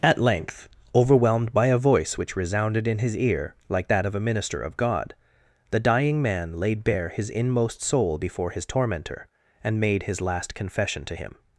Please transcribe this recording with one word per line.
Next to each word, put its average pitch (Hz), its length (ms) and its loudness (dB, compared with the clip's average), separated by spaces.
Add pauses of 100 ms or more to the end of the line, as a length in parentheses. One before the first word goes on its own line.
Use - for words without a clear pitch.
At 156 140 4
length, 101 500 0 (280)
overwhelmed 117 580 4
by 113 140 4
a 127 100 4
voice 123 400 2
which - 220 -4
resounded 107 500 0
in 110 120 0
his 113 180 -2
ear 90 360 0 (140)
like 95 220 -2
that 98 180 2
of 98 80 -2
a 104 60 -2
minister 107 420 -2
of 71 160 -8
God, 113 380 -2 (560)
the 113 80 0
dying 139 420 2
man 90 320 -2
laid 107 300 -2
bare 90 260 0
his 104 220 -6
inmost 117 500 -2
soul 90 380 0
before 90 320 -4
his 87 160 -8
tormentor, 110 600 -4 (360)
and 110 180 0
made 101 220 2
his 95 180 -4
last 90 320 -4
confession 92 520 -4
to 85 100 -8
him. 80 240 -12 (220)